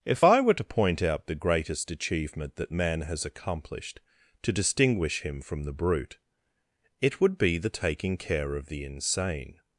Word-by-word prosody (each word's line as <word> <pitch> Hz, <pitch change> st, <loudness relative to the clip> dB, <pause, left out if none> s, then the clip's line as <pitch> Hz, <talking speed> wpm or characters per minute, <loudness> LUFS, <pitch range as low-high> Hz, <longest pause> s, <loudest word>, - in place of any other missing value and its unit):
If -, -, +4 dB
I 235 Hz, -, +11 dB
were 235 Hz, -5 st, +6 dB
to -, -, -4 dB
point 90 Hz, -8 st, +1 dB
out -, -, 0 dB
the -, -, -4 dB
greatest 80 Hz, 0 st, -1 dB
achievement 75 Hz, -3 st, -4 dB
that -, -, -7 dB
man 85 Hz, -1 st, 0 dB
has 80 Hz, -1 st, -4 dB
accomplished 85 Hz, -5 st, -8 dB, 0.4 s
to -, -, +1 dB
distinguish 105 Hz, -, +3 dB
him 70 Hz, -2 st, -7 dB
from 75 Hz, +2 st, -7 dB
the 75 Hz, -1 st, -7 dB
brute, 85 Hz, +6 st, -1 dB, 0.8 s
it 135 Hz, +1 st, +2 dB
would 190 Hz, 0 st, +4 dB
be 85 Hz, -, +3 dB
the 85 Hz, -, -2 dB
taking 95 Hz, 0 st, -2 dB
care 70 Hz, -5 st, -3 dB
of 70 Hz, -1 st, -8 dB
the 75 Hz, -2 st, -8 dB
insane. 70 Hz, +2 st, -3 dB
80 Hz, 170 wpm, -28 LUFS, 75-95 Hz, 0.8 s, I